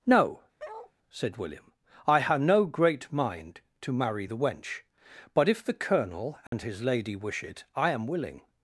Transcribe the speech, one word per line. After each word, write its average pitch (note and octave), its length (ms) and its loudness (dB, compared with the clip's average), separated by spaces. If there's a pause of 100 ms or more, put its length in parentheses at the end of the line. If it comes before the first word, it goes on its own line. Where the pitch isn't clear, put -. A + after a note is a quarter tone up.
"No," F3 340 6 (680)
said - 280 -6
William, D#2+ 340 -10 (360)
"I D3+ 120 6
ha' D3 180 2
no F#3 280 4
great D#3 480 0
mind F2+ 480 -4 (180)
to - 140 -6
marry A2 340 -2
the A2 120 -8
wench: B2 440 -4 (540)
but D3+ 120 6
if A3 160 0
the B3 100 -4
Colonel A2+ 720 -2
and - 200 -2
his G2+ 180 -8
lady A2+ 340 0
wish G2+ 280 -6
it, - 220 -14 (100)
I D#3 160 2
am A2+ 160 -4
willing. C3 340 -6 (220)